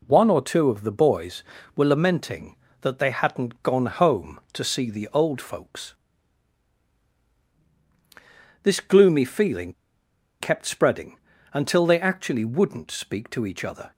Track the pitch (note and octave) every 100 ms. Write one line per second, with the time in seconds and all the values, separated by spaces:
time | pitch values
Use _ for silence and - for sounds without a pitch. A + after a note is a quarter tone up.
0 | - D3+ A3+ E3 - E3+ D3 G2+ G#2+ G#2
1 | D3+ F#2 F2 - - - - - C#3+ C#3+
2 | F3+ E3 - E2+ - _ _ _ C3+ B2+
3 | C#3 A#2+ D3+ - B2 - - B2+ A#2+ -
4 | F3 G#2+ D#2 C#2+ _ - - - A#2+ G#2
5 | G#2 D3 D#3+ C3 - - - - - _
6 | _ _ _ _ _ _ _ _ _ _
7 | _ _ _ _ _ _ _ _ _ _
8 | _ - _ - _ _ G3+ F#3 - F#3+
9 | G3 D3+ B2+ - G#3 F#2 F2+ - _ _
10 | _ _ _ _ - D#3 - - D3 G#2+
11 | D#2 _ _ _ _ C#3+ C#3+ F3+ E3+ E3+
12 | F#3 F#3 - C3 A2 C3+ G3+ - D#2 -
13 | - G2 A2+ - G#2 F#2 E2 - -